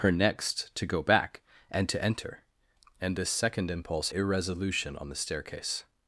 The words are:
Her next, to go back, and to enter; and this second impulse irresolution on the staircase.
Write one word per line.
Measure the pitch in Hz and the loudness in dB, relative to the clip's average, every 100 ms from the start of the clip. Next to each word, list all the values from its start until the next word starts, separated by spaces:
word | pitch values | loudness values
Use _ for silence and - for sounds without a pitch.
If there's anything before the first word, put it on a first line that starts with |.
Her | 98 | 6
next, | 87 101 - - - - - | 6 4 2 -4 -6 -8 -6
to | 92 | -2
go | 87 | 0
back, | 76 104 - - _ - _ | 6 4 4 -12 _ -20 _
and | 95 95 | 0 0
to | - | 2
enter; | 104 110 - - _ _ _ _ - _ | 0 0 -6 -12 _ _ _ _ -20 _
and | 92 | -2
this | 92 92 | 0 -2
second | - 113 110 90 | 0 0 0 -2
impulse | 87 - 80 - | -4 -2 -2 0
irresolution | 87 98 95 87 87 98 - 73 71 | 0 2 2 0 -2 -2 -2 -4 -8
on | 71 | -8
the | 67 | -6
staircase. | - 78 - - - - - _ | -4 -6 -6 -8 -6 -6 -8 _